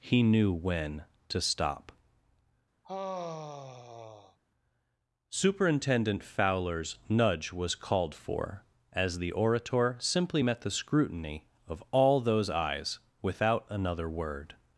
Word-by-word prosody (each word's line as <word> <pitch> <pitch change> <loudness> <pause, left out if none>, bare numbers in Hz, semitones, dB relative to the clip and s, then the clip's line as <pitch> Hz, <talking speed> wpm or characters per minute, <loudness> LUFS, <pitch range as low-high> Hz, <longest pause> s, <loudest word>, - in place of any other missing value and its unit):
He 125 -1 +4
knew 110 -3 +5
when 80 -4 -3 0.3
to - - -1
stop. - - -1 3.4
Superintendent 140 - +2
Fowler's 90 -4 -1
nudge 110 -9 +2
was 90 -1 -2
called - - -1
for, - - -7 0.3
as 95 -1 0
the 90 0 -3
orator 120 +4 +1
simply 170 +3 +2
met 120 -3 +1
the 100 - -4
scrutiny 85 - -1 0.2
of - - -10
all 135 +1 +6
those 110 -3 +2
eyes - - -2 0.2
without 110 +4 +1
another 90 -5 -3
word. 75 -3 -7
105 Hz, 100 wpm, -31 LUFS, 85-125 Hz, 3.4 s, all